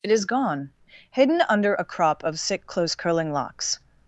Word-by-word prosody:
It 200 - -5
is 220 -2 +4
gone 200 - -2 0.4
hidden 295 +6 +5
under 205 -2 +3
a 180 - -1
crop 165 -3 0
of 160 -1 -3
sick 190 +4 -2
close 170 -4 -1
curling 165 -3 -1
locks! 140 - -2
180 Hz, 175 wpm, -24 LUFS, 160-215 Hz, 0.4 s, hidden